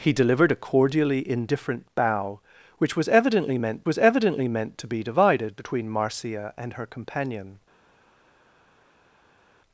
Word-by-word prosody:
He 150 - +3
delivered 135 +5 +4
a - - +1
cordially 135 0 +1
indifferent 130 +1 -3
bow 100 -2 -1 0.4
which 160 - 0
was 160 -2 0
evidently 210 - +4
meant 115 +3 -5
was 160 -2 -1
evidently 210 - +4
meant 110 -1 -5
to - - -11
be 115 -2 -5
divided 125 - +3
between 115 +1 -6
Marcia 110 0 -5
and 120 0 -9
her 120 - -9
companion. 115 -5 -9
125 Hz, 130 wpm, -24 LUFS, 110-150 Hz, 0.4 s, delivered